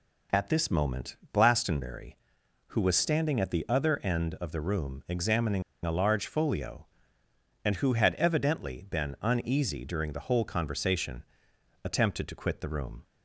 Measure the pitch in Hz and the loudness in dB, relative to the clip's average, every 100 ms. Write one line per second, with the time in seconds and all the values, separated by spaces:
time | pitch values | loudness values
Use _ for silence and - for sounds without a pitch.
0 | _ _ _ 101 - 160 - 80 71 64 | _ _ _ -2 2 0 2 2 2 -2
1 | 65 - - 104 113 120 - 71 64 - | -6 -14 -4 4 6 4 0 -2 -2 -10
2 | - - _ _ _ _ _ 117 92 - | -12 -18 _ _ _ _ _ 2 2 2
3 | - 156 156 131 95 85 73 131 156 147 | 2 0 2 0 2 0 2 2 2 0
4 | 98 82 82 80 85 80 80 101 69 67 | 0 2 0 -2 -4 -2 0 0 -2 -6
5 | - 87 95 113 113 101 - _ 85 82 | -4 -2 0 2 2 0 -4 _ -2 0
6 | 101 107 - 151 160 87 58 62 - _ | 2 0 -2 -2 0 0 -4 -10 -18 _
7 | _ _ _ _ _ _ 107 95 135 117 | _ _ _ _ _ _ -2 0 0 4
8 | 101 85 170 160 139 160 - - 98 82 | 2 4 0 2 0 -2 -4 -8 -4 -2
9 | 73 - 107 120 - 139 117 71 64 82 | -2 -2 0 0 0 0 0 -4 -4 -2
10 | 78 73 - 123 - 87 76 71 95 90 | -2 -4 -2 -2 0 -2 -2 -2 0 0
11 | - 62 - _ _ _ _ _ - - | -2 -8 -14 _ _ _ _ _ -4 2
12 | - - - - - - 76 76 62 57 | 2 0 -6 -4 -4 -2 -4 -4 -4 -10
13 | - _ | -18 _